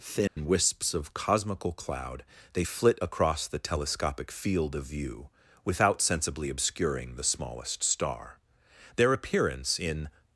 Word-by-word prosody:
Thin 100 -8 -2
wisps 95 0 +4
of 75 - -5
cosmical 100 -5 0
cloud, 65 -5 -8 0.3
they 90 - +1
flit 115 +7 +3
across 80 -3 +1
the - - -5
telescopic 75 0 -2
field 80 -7 -1
of 70 - -5
view 70 0 -8 0.3
without - - +4
sensibly 75 -1 +2
obscuring 65 -2 -1
the - - -9
smallest - - -1
star. - - 0 0.6
Their 120 +2 +6
appearance, 65 - +1
in 75 -2 -4
75 Hz, 130 wpm, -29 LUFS, 65-90 Hz, 0.6 s, Their